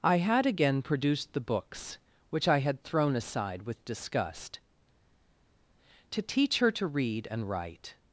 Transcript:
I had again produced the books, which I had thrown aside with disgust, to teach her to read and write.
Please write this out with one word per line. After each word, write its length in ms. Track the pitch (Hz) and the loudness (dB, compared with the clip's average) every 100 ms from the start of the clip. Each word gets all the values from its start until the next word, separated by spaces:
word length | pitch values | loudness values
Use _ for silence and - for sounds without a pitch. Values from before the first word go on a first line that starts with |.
I 140 | 165 180 | 4 4
had 300 | 185 240 262 | 4 2 2
again 340 | 180 143 135 | 2 2 2
produced 520 | - 143 143 147 - | 0 0 2 0 -2
the 140 | 147 120 | -6 -2
books, 520 | 107 - - - - _ _ _ | -2 -2 -14 -12 -14 _ _ _
which 160 | 156 - | 0 4
I 140 | 143 | 4
had 220 | 143 131 | 2 -4
thrown 320 | - 160 147 | -2 2 2
aside 520 | 127 - 123 101 90 104 | 0 -2 -4 -4 -6 -8
with 180 | 113 | -8
disgust, 720 | - 113 - 127 85 - - - _ _ _ _ _ _ _ _ _ _ _ _ _ - _ | -8 -8 -2 -2 -2 -6 -16 -18 _ _ _ _ _ _ _ _ _ _ _ _ _ -20 _
to 120 | - | -6
teach 400 | 202 269 277 - | -2 2 2 4
her 100 | 233 | 2
to 140 | 226 175 | 2 -2
read 420 | 143 123 110 107 | 0 0 -2 -4
and 160 | 113 101 | -6 -4
write. 500 | 92 87 82 - - _ | -4 -6 -12 -20 -20 _